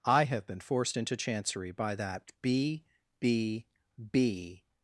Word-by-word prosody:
"I 150 - +8
have 115 -8 -2
been 95 -2 -8
forced 125 +2 +1
into 120 +2 0
chancery 100 -6 -2
by 105 +2 -2
that 95 -3 -6
B. 145 +5 +1 0.3
B. 115 -2 +2 0.5
B. 90 -8 +1
115 Hz, 135 wpm, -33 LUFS, 95-125 Hz, 0.5 s, I